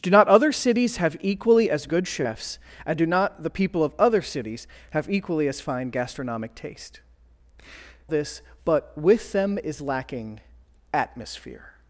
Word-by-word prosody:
Do 180 - -3
not 205 +1 +9
other 260 +10 +7
cities 240 -3 +1
have 165 -1 0
equally 220 +3 +4
as 150 -1 -2
good 170 +5 -1
chefs, 110 - -5 0.3
and 155 +2 -2
do 165 - +3
not 185 +1 0
the 165 - -3
people 185 -2 -1
of 150 - -1
other 215 -4 +5
cities 115 -8 -8 0.2
have 155 +2 -3
equally 175 -7 -1
as 140 0 -5
fine 130 -3 -5
gastronomic 120 -3 -6
taste? - - -15 1.0
This 150 - -4 0.2
but - - 0
with 205 +9 +3
them 200 0 0
is 155 -1 -8
lacking 130 -6 -7 0.5
"atmosphere." - - -6
160 Hz, 150 wpm, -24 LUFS, 135-195 Hz, 1.0 s, not